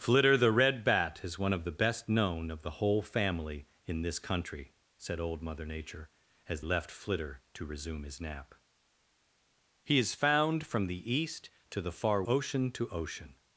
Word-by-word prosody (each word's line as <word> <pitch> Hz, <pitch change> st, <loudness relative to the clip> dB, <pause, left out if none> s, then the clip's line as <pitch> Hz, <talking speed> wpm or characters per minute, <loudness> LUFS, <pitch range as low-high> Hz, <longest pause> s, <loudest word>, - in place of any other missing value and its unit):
"Flitter 135 Hz, +3 st, +8 dB
the 120 Hz, -4 st, +6 dB
Red 130 Hz, +1 st, +5 dB
Bat -, -, +3 dB
is 85 Hz, -2 st, -6 dB
one 100 Hz, 0 st, +1 dB
of 90 Hz, -3 st, -3 dB
the 85 Hz, -3 st, -6 dB
best 115 Hz, +1 st, +1 dB
known 90 Hz, -7 st, +1 dB
of 80 Hz, -1 st, -9 dB
the 80 Hz, -2 st, -8 dB
whole 105 Hz, 0 st, +3 dB
family 80 Hz, -9 st, -2 dB, 0.2 s
in 80 Hz, -2 st, -4 dB
this 85 Hz, 0 st, -2 dB
country," 80 Hz, -6 st, -5 dB, 0.2 s
said 85 Hz, -, -6 dB
Old 85 Hz, -1 st, -4 dB
Mother 80 Hz, -1 st, -7 dB
Nature, 80 Hz, 0 st, -10 dB, 0.4 s
as 80 Hz, -3 st, -4 dB
left 85 Hz, +1 st, -1 dB
Flitter -, -, -5 dB
to -, -, -8 dB
resume 75 Hz, 0 st, -7 dB
his 70 Hz, +3 st, -11 dB
nap. 75 Hz, -4 st, -9 dB, 1.3 s
He 145 Hz, -, +4 dB
is 120 Hz, -7 st, +4 dB
found 150 Hz, +2 st, +3 dB
from 110 Hz, -7 st, 0 dB
the 90 Hz, +6 st, -5 dB
East 155 Hz, +4 st, -2 dB, 0.2 s
to -, -, -3 dB
the 90 Hz, -, -5 dB
Far 100 Hz, +2 st, +1 dB
Ocean 130 Hz, 0 st, +1 dB
to 120 Hz, -1 st, -4 dB
ocean. 85 Hz, -3 st, -7 dB
90 Hz, 175 wpm, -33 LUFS, 80-120 Hz, 1.3 s, Flitter